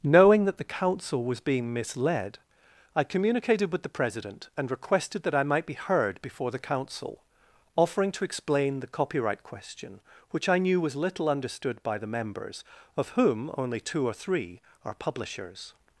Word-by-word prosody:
Knowing 190 Hz, +7 st, +10 dB
that 195 Hz, -, 0 dB
the -, -, -6 dB
Council 180 Hz, -8 st, -1 dB
was 120 Hz, -2 st, -3 dB
being 125 Hz, -3 st, 0 dB
misled, 120 Hz, -1 st, -2 dB, 0.6 s
I -, -, +4 dB
communicated 215 Hz, 0 st, +2 dB
with 185 Hz, -, -2 dB
the -, -, -6 dB
President 110 Hz, -5 st, -4 dB
and 135 Hz, -3 st, -3 dB
requested 190 Hz, +8 st, 0 dB
that 145 Hz, -, 0 dB
I 140 Hz, -, +5 dB
might 145 Hz, +3 st, +1 dB
be -, -, -7 dB
heard -, -, +1 dB
before 125 Hz, -, -5 dB
the 130 Hz, +1 st, -6 dB
Council, 130 Hz, +1 st, -5 dB, 0.6 s
offering 175 Hz, +4 st, +3 dB
to 190 Hz, -, -4 dB
explain 140 Hz, -6 st, 0 dB
the 125 Hz, -, -9 dB
copyright -, -, -1 dB
question, -, -, -14 dB, 0.3 s
which 165 Hz, +4 st, -1 dB
I 180 Hz, -, +7 dB
knew 185 Hz, -1 st, +3 dB
was 150 Hz, -4 st, -1 dB
little 165 Hz, +1 st, -1 dB
understood 130 Hz, -3 st, -3 dB
by 105 Hz, -2 st, -2 dB
the 110 Hz, -, -9 dB
members, 110 Hz, -2 st, -6 dB, 0.3 s
of -, -, -1 dB
whom 130 Hz, +9 st, +2 dB
only 125 Hz, -5 st, -3 dB
two 140 Hz, +2 st, -1 dB
or 115 Hz, -, -1 dB
three 110 Hz, -, -4 dB, 0.2 s
are -, -, -8 dB
publishers. -, -, -8 dB
145 Hz, 170 wpm, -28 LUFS, 125-185 Hz, 0.6 s, Knowing